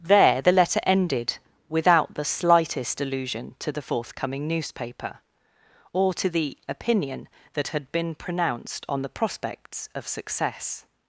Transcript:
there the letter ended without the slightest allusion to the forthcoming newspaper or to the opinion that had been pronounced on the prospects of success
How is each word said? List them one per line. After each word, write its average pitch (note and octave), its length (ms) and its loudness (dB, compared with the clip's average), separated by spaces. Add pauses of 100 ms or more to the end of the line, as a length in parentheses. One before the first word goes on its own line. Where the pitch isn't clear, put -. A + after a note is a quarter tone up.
there D#3+ 380 6
the F3+ 140 6
letter F#3 320 4
ended E3+ 540 0 (300)
without D#3+ 460 4
the D3 80 -4
slightest E3 760 2
allusion C3 580 -4
to C#3+ 140 -4
the C#3+ 80 -4
forthcoming C3+ 680 -4
newspaper B2 760 -6 (720)
or F#3+ 220 2
to - 140 -2
the D#3 280 -2 (100)
opinion C#3+ 640 -2 (240)
that C#3+ 160 -2
had C#3+ 240 -6
been E3 220 -2
pronounced E3+ 760 -4
on C#3 140 -2
the C#3 60 -6
prospects - 840 -6
of C3+ 120 -8
success - 800 -6 (240)